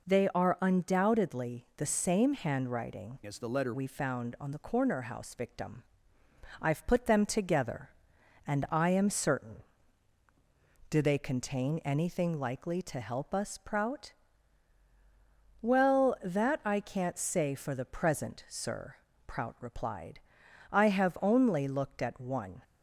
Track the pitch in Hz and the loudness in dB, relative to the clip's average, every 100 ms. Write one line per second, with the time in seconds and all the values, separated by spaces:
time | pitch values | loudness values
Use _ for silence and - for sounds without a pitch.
0 | - 196 196 175 180 - 185 185 - 185 | 4 4 4 2 2 2 2 2 2 2
1 | 202 226 185 123 123 120 _ - 147 - | 4 4 2 -2 -6 -8 _ -6 -4 -2
2 | - 180 262 180 156 135 127 120 123 104 | 2 4 4 2 0 0 0 -2 -4 -10
3 | 98 131 104 104 117 131 131 123 131 - | -12 -12 -14 -10 -2 0 0 -4 -6 -4
4 | 135 123 120 - 143 143 - 240 269 147 | -4 -2 -6 -8 -10 -10 -2 0 2 0
5 | 117 113 - - 120 - 98 117 _ _ | -4 -10 -12 -10 -10 -8 -10 -12 _ _
6 | _ _ _ _ - - 156 156 - 247 | _ _ _ _ -20 -2 0 0 2 2
7 | 240 214 208 - 180 160 113 - 135 _ | 4 4 4 -2 2 0 0 -6 -12 _
8 | _ _ _ _ - 143 - 160 170 185 | _ _ _ _ -2 -2 0 0 2 2
9 | 202 - - 135 110 107 - _ _ _ | 2 0 0 0 -2 -18 -20 _ _ _
10 | _ _ _ _ _ _ _ _ - 156 | _ _ _ _ _ _ _ _ 0 2
11 | 147 143 - 127 - 131 131 165 143 143 | 4 2 0 -4 -2 -2 -2 -2 0 0
12 | 175 - 175 160 127 131 170 175 - 135 | 0 0 -2 -2 -4 -6 -4 -6 -4 -8
13 | 104 120 147 196 208 - - 208 220 294 | -4 -6 -4 -4 -4 -10 -6 -4 -2 -6
14 | - _ _ _ _ _ _ _ _ _ | -14 _ _ _ _ _ _ _ _ _
15 | _ _ _ _ _ - 226 254 269 269 | _ _ _ _ _ -6 2 6 6 6
16 | 262 - 185 185 233 302 208 202 - 196 | 4 2 -2 0 0 0 0 -2 -2 -2
17 | 180 - - 185 147 135 - 127 123 - | -2 -2 -2 0 0 -2 -6 -6 -6 0
18 | 170 147 117 - - - - 110 - - | 0 0 -4 -10 -14 -8 -6 -6 -8 -18
19 | _ _ - - 120 - 120 - 120 101 | _ _ -10 -6 -6 -8 -12 -6 -6 -6
20 | 87 - _ _ - - - 196 214 190 | -12 -16 _ _ -20 -20 0 4 4 4
21 | 185 - 196 240 254 156 139 135 135 - | 0 2 4 4 4 2 0 -2 -4 -4
22 | 123 - 123 131 98 120 _ _ | -6 -4 -6 -4 -6 -14 _ _